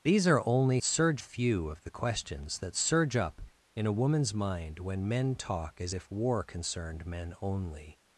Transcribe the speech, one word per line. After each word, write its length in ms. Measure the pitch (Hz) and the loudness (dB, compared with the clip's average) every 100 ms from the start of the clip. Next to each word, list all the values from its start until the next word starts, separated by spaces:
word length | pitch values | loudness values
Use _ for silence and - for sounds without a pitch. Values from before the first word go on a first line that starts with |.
These 220 | - 208 | 4 4
are 160 | 180 135 113 | 6 4 6
only 320 | 123 131 127 | 4 4 4
surge 420 | - - 165 143 | 2 2 2 2
few 540 | - - 120 101 78 | -6 0 2 2 0
of 120 | 78 | -6
the 80 | - | -12
questions 680 | - 120 110 - 78 71 - | -4 -4 -4 -6 -10 -8 -8
that 160 | 92 | -6
surge 420 | - - 160 156 120 | -2 2 4 4 2
up 240 | 82 - - _ _ | 0 -4 -16 _ _
in 120 | - 107 | -2 0
a 60 | |
woman's 420 | 107 131 156 127 | 2 2 2 2
mind 440 | 104 101 90 80 80 | 0 -2 -2 -6 -8
when 300 | 92 95 98 | -4 -2 0
men 260 | 120 131 | 0 0
talk 460 | 127 - 90 78 - | -2 -2 -4 -4 -8
as 140 | 90 | -6
if 180 | 92 - | -6 -6
war 320 | 101 123 113 | -2 0 0
concerned 640 | - 87 85 90 82 80 80 | -2 -8 -6 -6 -8 -8 -8
men 300 | 85 85 85 | -8 -8 -6
only. 600 | 98 98 90 76 78 - _ | -4 -4 -4 -8 -16 -20 _